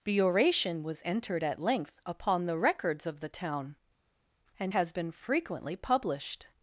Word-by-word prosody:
The 205 -1 +2
oration 185 - +5
was 160 0 -7
entered 175 -2 -1
at 150 - -1
length 230 - -1
upon 175 0 0
the 165 -1 -1
records 155 -1 +2
of 160 -3 -5
the 155 - -6
town, 145 -4 -5 0.8
and 190 +1 -3
has 180 -4 +2
been 175 -2 -3
frequently 200 - -2
published. 250 - -1
175 Hz, 155 wpm, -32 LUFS, 155-200 Hz, 0.8 s, oration